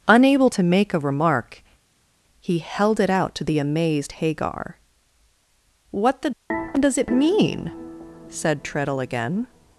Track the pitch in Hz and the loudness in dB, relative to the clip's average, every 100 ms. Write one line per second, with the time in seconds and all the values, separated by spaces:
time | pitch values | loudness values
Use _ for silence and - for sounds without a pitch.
0 | - 233 269 277 262 - 175 185 202 175 | 6 6 6 6 4 4 2 2 2 -2
1 | 143 139 165 131 - - _ _ _ _ | -2 0 2 0 -2 -20 _ _ _ _
2 | _ _ _ _ - 170 - - 208 220 | _ _ _ _ -4 -4 -4 -2 0 2
3 | 185 185 160 - 151 156 143 156 165 147 | 2 0 -2 -4 -2 -2 0 0 0 -2
4 | 139 - 160 151 - - - - _ _ | -4 -4 -4 -2 -6 -6 -12 -16 _ _
5 | _ _ _ _ _ _ _ _ _ 196 | _ _ _ _ _ _ _ _ _ -2
6 | 233 262 311 233 _ 330 330 277 277 269 | 0 0 -6 -6 _ -6 -2 0 0 0
7 | - 247 302 415 165 - - - - - | 0 2 2 2 0 -2 -10 -12 -18 -18
8 | - - - - 165 143 - 151 143 135 | -20 -20 -16 -6 -2 -2 -4 -6 -4 -4
9 | 127 120 117 190 254 _ _ | -6 -6 -4 -4 -6 _ _